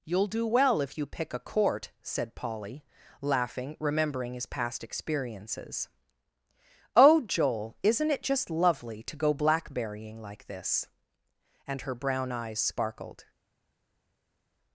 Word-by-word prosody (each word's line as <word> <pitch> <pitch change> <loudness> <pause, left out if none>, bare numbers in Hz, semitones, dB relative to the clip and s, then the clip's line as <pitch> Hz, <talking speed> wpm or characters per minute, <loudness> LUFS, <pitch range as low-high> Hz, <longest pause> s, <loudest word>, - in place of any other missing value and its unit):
"You'll 185 +5 +1
do 225 +3 -1
well 245 - +5
if 140 +2 -5
you 150 - -2
pick 155 +3 -7
a 125 - -3
court," 205 - 0
said - - -4
Polly, 110 +5 -7 0.4
laughing, 135 0 -1
remembering 145 -5 -1
his 125 0 -4
past 120 -1 -4
experiences. 115 -5 -4 1.1
"Oh, 295 +7 +11
Joel, 125 - -1
isn't 235 +9 +3
it 285 - -1
just 275 -4 +1
lovely 160 -10 +1
to - - -8
go 150 0 +2
blackberrying 120 -8 -1
like 105 -1 -12
this!" 95 -2 -1 0.8
and 135 -1 -5
her 130 -3 -4
brown 130 0 -2
eyes 115 -3 -5
sparkled. 110 +1 -2
140 Hz, 125 wpm, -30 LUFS, 115-165 Hz, 1.1 s, Oh